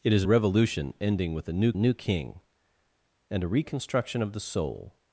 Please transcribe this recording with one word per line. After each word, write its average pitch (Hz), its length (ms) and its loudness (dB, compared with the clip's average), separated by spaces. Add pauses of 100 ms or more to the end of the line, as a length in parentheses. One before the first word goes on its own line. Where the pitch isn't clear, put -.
It 117 100 4
is 98 100 6
a 95 60 2
revolution 107 720 2
ending 92 340 -2
with 78 140 -6
a 80 40 -6
new 104 220 2
new 113 180 2
king, 73 480 -4 (920)
and 95 140 -2
a 85 40 -2
reconstruction 127 720 -2
of 104 120 -2
the 104 80 -8
soul. 60 580 -6 (140)